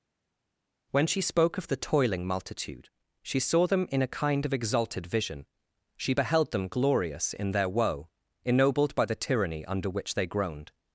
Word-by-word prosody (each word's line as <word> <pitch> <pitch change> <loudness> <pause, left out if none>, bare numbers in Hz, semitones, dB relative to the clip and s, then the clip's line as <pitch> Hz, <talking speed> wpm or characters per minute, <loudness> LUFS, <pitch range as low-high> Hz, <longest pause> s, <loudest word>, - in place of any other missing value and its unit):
When 140 +3 +4
she 190 +3 +1
spoke 170 +1 +3
of 180 - -8
the 135 - -1
toiling 120 - +1
multitude, 95 -1 -6 0.3
she 135 - -2
saw 170 +6 +5
them 185 -1 +1
in 135 - +1
a 130 -1 -2
kind 145 -1 0
of 140 - -2
exalted 115 -6 -1
vision; 85 -8 -3 0.5
she 130 - 0
beheld 160 +4 +2
them 95 -4 -2
glorious 110 - 0
in 100 -1 -4
their 100 -1 +1
woe, 90 -7 -1 0.4
ennobled 135 +3 +3
by - - +2
the 110 - -3
tyranny 100 - -1
under 95 +1 -3
which 100 +1 -4
they 95 -3 -1
groaned. 85 -7 -4
115 Hz, 170 wpm, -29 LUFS, 95-140 Hz, 0.5 s, saw